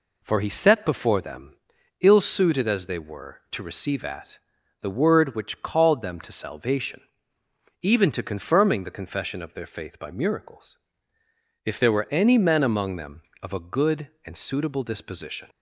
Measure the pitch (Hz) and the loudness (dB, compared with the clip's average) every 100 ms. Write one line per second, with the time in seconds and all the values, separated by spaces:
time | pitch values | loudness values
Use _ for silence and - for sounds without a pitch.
0 | _ _ - 107 101 - 196 220 - 139 | _ _ -2 -2 0 2 4 4 2 0
1 | 120 101 73 65 69 _ _ _ _ _ | 2 0 -2 -14 -18 _ _ _ _ _
2 | 185 208 - - 175 135 110 101 87 87 | 6 6 4 2 2 2 0 -2 -2 -8
3 | 78 76 69 - _ - 90 - - 139 | -8 -14 -14 -18 _ -10 -8 -6 -4 -4
4 | 73 71 - - _ _ _ _ 101 98 | -6 -10 -14 -20 _ _ _ _ -6 2
5 | 160 160 151 110 104 - - 160 165 143 | 4 6 4 -2 -8 -10 -4 4 4 4
6 | 95 87 - - 69 76 117 135 - - | -4 -8 -10 -10 -8 -8 -4 -4 -4 -12
7 | _ _ _ _ _ _ _ _ 185 226 | _ _ _ _ _ _ _ _ 0 4
8 | 185 - 107 104 - 175 208 113 92 - | 4 2 -4 -6 2 4 4 2 -4 -8
9 | 92 98 92 92 82 - 82 - 78 - | -6 -6 -6 -8 -10 -12 -10 -10 -12 -12
10 | 76 87 180 180 - - - - _ _ | -12 -4 -4 -4 -10 -20 -20 -20 _ _
11 | _ _ _ _ _ _ - - 120 104 | _ _ _ _ _ _ -8 2 2 2
12 | - 151 220 247 180 156 131 107 98 90 | 0 2 4 4 4 2 2 0 -2 -6
13 | 73 76 _ _ 92 92 85 123 156 151 | -10 -16 _ _ -8 -8 -6 -2 -2 -2
14 | 143 _ - - - 135 151 139 113 107 | -8 _ -14 -10 -6 -6 -6 -6 -6 -8
15 | - 85 78 - - _ | -8 -12 -10 -12 -14 _